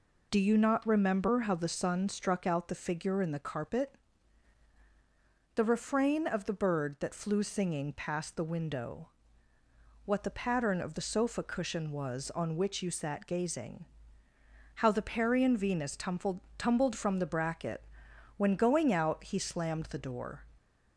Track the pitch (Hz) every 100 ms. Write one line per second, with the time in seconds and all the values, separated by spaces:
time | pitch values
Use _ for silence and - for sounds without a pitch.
0 | _ _ _ 208 196 220 220 226 220 214
1 | 190 190 190 247 214 170 170 - 185 180
2 | 196 - - 180 190 170 - 175 - 170
3 | 190 190 180 143 - 156 151 233 277 -
4 | _ _ _ _ _ _ _ _ - _
5 | _ _ _ _ _ - 220 233 - 269
6 | 277 302 320 214 202 196 190 165 147 143
7 | 165 - 208 208 202 - 190 147 143 -
8 | - 151 - - 160 165 160 143 117 -
9 | 160 _ _ - _ _ _ _ - -
10 | - 202 196 - 240 247 233 185 156 156
11 | - 214 233 - - - 165 170 156 143
12 | 139 127 143 - 165 160 196 - 180 -
13 | 156 147 - 175 175 139 107 - 170 -
14 | - - _ _ - - - - 226 214
15 | - 233 233 254 262 233 196 175 143 -
16 | - 180 202 185 - - 240 240 269 220
17 | 208 190 180 165 160 165 117 - - -
18 | - - - - 202 185 226 302 302 175
19 | 160 - - 190 - 175 165 160 160 147
20 | 135 123 123 135 - - _ _ _